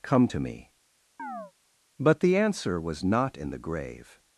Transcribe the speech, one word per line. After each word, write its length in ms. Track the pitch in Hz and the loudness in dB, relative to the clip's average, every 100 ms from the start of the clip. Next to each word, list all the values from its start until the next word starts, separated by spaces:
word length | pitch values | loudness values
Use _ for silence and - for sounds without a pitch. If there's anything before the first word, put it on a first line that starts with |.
Come 260 | - 127 120 | 4 4 4
to 120 | 82 | 2
me." 340 | 65 57 - _ _ _ _ - - - 605 _ _ _ _ - | -6 -8 -18 _ _ _ _ -14 -10 -10 -14 _ _ _ _ 0
But 200 | 135 156 | 2 4
the 160 | 180 185 | 4 4
Answer 440 | 214 - 107 87 | 2 -2 -2 -2
was 240 | 82 78 | -2 -2
not 340 | 92 113 131 - | 0 2 0 -4
in 120 | 71 | -8
the 100 | 67 | -8
Grave. 600 | 80 80 65 60 58 - _ | -6 -6 -6 -12 -18 -20 _